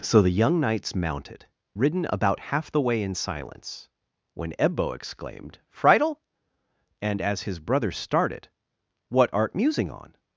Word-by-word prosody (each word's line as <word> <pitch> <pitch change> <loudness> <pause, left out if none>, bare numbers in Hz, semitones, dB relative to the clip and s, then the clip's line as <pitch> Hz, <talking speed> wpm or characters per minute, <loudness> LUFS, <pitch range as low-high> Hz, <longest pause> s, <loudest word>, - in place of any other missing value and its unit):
So 110 -3 +7
the 90 - +3
young 115 - +3
knights 110 -9 -1
mounted, 80 -6 -5 0.3
ridden 155 +8 +1
about 100 -2 +1
half 150 +3 -3
the 150 - +2
way 120 -5 +1
in 95 -1 -4
silence, 80 -7 -7 0.4
when 80 -1 -7
Ebbo 170 +3 +1
exclaimed, - - -12
"Friedel", 310 0 +4 0.8
and 105 -2 -2
as 100 0 -1
his 95 -5 -6
brother 75 - 0
started, - - -1 0.6
"What 125 0 +5
art 110 +2 +1
musing 280 - 0
on?" - - -17
110 Hz, 145 wpm, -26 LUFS, 95-150 Hz, 0.8 s, So